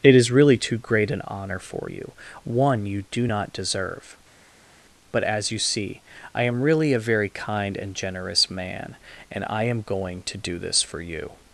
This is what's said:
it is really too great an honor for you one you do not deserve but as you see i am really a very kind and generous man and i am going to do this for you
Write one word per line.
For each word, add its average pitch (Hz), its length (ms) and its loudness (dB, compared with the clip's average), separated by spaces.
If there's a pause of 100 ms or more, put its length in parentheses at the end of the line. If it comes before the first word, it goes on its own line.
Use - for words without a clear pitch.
it 139 120 12
is 120 160 8
really 139 260 8
too - 200 -2
great 107 340 0
an 104 160 -4
honor 95 320 -8
for - 320 -10
you - 220 -12 (320)
one 120 400 2
you 101 260 -4
do 120 160 0
not 107 280 -2
deserve 92 500 -4 (1120)
but 113 120 0
as 107 260 -2
you 110 80 -4
see - 420 -4 (340)
i 123 100 0
am 120 180 0
really 156 300 4
a 123 60 4
very 107 300 2
kind 101 480 -4
and 98 180 -8
generous 92 560 -2
man 92 460 -8 (340)
and - 180 -6
i 110 160 0
am 117 180 0
going 92 440 -4
to - 120 -8
do 87 200 -6
this 87 240 0
for - 180 -8
you 82 300 -8 (220)